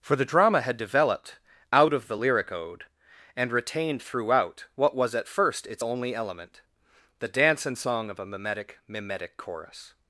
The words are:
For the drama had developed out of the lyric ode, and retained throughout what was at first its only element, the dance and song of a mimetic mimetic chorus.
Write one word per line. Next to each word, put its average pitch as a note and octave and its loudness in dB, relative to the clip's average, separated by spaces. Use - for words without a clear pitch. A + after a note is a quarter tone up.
For - 0
the C3 0
drama F3+ 4
had A#2 -2
developed A2+ 0
out C#3+ 8
of C3 -2
the A2 -4
lyric A2+ 0
ode, E2+ -10
and B2 -2
retained C#3+ -2
throughout A#2 0
what C#3 2
was B2 0
at A#2 -2
first - -2
its A2 -8
only B2 -4
element, F#2+ -8
the A#2 -6
dance D3+ 2
and B2+ -4
song A2+ -2
of F#2+ -10
a F#2+ -8
mimetic G2+ -8
mimetic G2+ -8
chorus. - -12